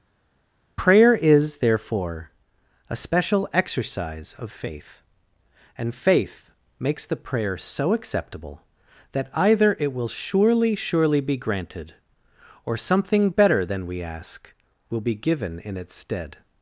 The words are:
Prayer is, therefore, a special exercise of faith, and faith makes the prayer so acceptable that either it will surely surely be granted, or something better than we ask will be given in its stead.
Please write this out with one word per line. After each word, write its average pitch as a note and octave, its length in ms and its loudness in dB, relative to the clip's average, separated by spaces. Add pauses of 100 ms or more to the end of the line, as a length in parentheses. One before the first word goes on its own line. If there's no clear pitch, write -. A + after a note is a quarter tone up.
(800)
Prayer A3 340 6
is, D3+ 440 4
therefore, F#2 720 -2 (580)
a A#2+ 60 -6
special F3+ 560 -2
exercise E2+ 880 -4
of A2+ 100 -10
faith, - 520 -12 (760)
and A#2 160 -4
faith - 580 0 (280)
makes C#3+ 260 -4
the D3+ 120 -4
prayer G#2 400 -4
so - 340 -4
acceptable E2 680 -6 (500)
that C3+ 240 -4
either G#3 420 4
it D3 140 -2
will B2 160 -4
surely A3+ 680 2
surely D#3+ 440 2
be C#3 160 -2
granted, F#2 600 -6 (720)
or A#2 120 -2
something G3 520 2
better F3 380 4
than F#2+ 220 -4
we F2+ 160 -6
ask - 500 -12 (340)
will A#2 140 -4
be A2+ 140 -2
given G#2+ 480 -2
in G2 140 -6
its - 180 -10
stead. E2+ 420 -8 (240)